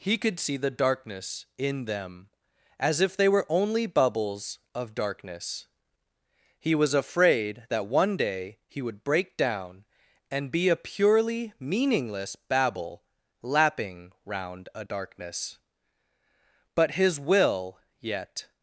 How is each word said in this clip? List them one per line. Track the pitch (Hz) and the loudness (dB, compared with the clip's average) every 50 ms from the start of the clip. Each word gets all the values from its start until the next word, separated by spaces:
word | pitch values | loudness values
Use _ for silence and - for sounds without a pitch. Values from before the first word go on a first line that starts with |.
He | - 190 226 | 0 -2 -2
could | 214 - 226 185 165 | 0 0 -2 -2 -2
see | - - 139 | -4 -4 -2
the | 131 131 135 | 0 -2 -2
darkness | 120 - 135 131 131 - - 113 101 95 - - - - - _ _ - | 0 2 2 2 2 0 -4 -10 -10 -10 -10 -10 -12 -14 -14 _ _ -4
in | 135 139 139 139 123 | -2 -2 -2 -4 -4
them, | 110 104 101 95 90 90 90 95 104 _ _ _ _ _ _ _ _ _ - | -4 -4 -4 -6 -8 -12 -16 -20 _ _ _ _ _ _ _ _ _ _ -2
as | - 151 156 151 | 0 0 2 2
if | 185 180 - | 0 0 2
they | - 196 196 | 2 4 4
were | 196 202 - - | 4 4 2 2
only | 156 180 202 214 220 233 233 | 2 2 2 2 0 -2 -2
bubbles | 196 _ 147 131 127 107 117 107 104 101 104 - - - _ _ _ _ | 2 _ 4 4 4 2 0 -2 -2 -4 -8 -10 -12 -14 _ _ _ _
of | 120 123 110 107 | -8 -8 -6 -4
darkness. | 123 107 104 98 - - 95 87 87 - - - - - _ _ _ _ _ _ _ _ _ _ _ _ _ _ _ _ _ _ | -4 -2 -2 -4 -6 -10 -12 -12 -10 -10 -10 -12 -12 -14 _ _ _ _ _ _ _ _ _ _ _ _ _ _ _ _ _ _
He | _ _ 160 160 | _ _ 0 4
was | 147 151 139 135 | 4 4 4 4
afraid | 139 127 - - 175 180 175 147 117 107 104 104 117 117 _ | 0 0 0 2 4 6 6 6 4 0 -4 -6 -10 -6 _
that | 117 110 101 | -2 -2 -2
one | 101 120 151 185 208 202 | 0 2 2 2 2 2
day | 147 123 104 95 95 92 98 110 _ _ | 0 0 0 0 -4 -6 -8 -10 _ _
he | _ - 139 | _ -8 -6
would | 127 117 107 101 _ | -6 -6 -6 -6 _
break | 139 147 175 196 - _ | 0 0 0 0 -2 _
down | - 143 123 110 98 92 90 90 95 104 _ _ _ _ _ _ _ _ _ | -2 -2 0 0 -4 -8 -10 -14 -20 -20 _ _ _ _ _ _ _ _ _
and | 139 139 143 131 | -6 -6 -4 -2
be | 120 170 180 185 | -2 0 2 2
a | 170 - - | 2 0 -2
purely | - - - 196 208 214 226 226 226 233 233 233 214 _ _ | -14 -2 2 4 6 6 4 2 0 -2 -4 -6 -8 _ _
meaningless | 127 135 175 233 269 277 247 160 123 113 101 98 98 - - | -6 -2 0 0 2 2 2 0 0 -4 -6 -6 -8 -8 -12
babble | _ _ _ 131 131 135 127 98 90 85 85 87 - _ _ _ _ _ _ _ _ - | _ _ _ 0 2 2 0 0 -4 -8 -8 -10 -14 _ _ _ _ _ _ _ _ -6
lapping | 123 139 151 156 151 - - 110 95 90 87 87 90 92 _ _ | 0 4 4 4 4 2 -2 -8 -8 -8 -14 -16 -18 _ _ _
round | 98 104 95 92 90 90 92 92 - _ | -8 -6 -6 -6 -8 -10 -12 -14 -14 _
a | 110 | -12
darkness. | 107 - 107 98 95 - - - 90 87 87 - - - - _ _ _ _ _ _ _ _ _ _ _ _ _ _ _ _ _ _ _ _ _ _ _ _ | -8 -6 -6 -6 -6 -8 -10 -12 -12 -10 -8 -8 -10 -10 -12 _ _ _ _ _ _ _ _ _ _ _ _ _ _ _ _ _ _ _ _ _ _ _ _
But | 170 165 143 147 | 0 0 2 2
his | 170 190 185 165 143 | 2 2 2 0 -2
will | 139 147 190 202 175 127 101 92 92 92 95 _ _ _ _ _ | 0 2 4 4 6 4 2 0 -4 -8 -12 _ _ _ _ _
yet | - 110 104 95 90 _ _ - - _ _ _ | -6 -6 -6 -6 -6 _ _ -14 -14 _ _ _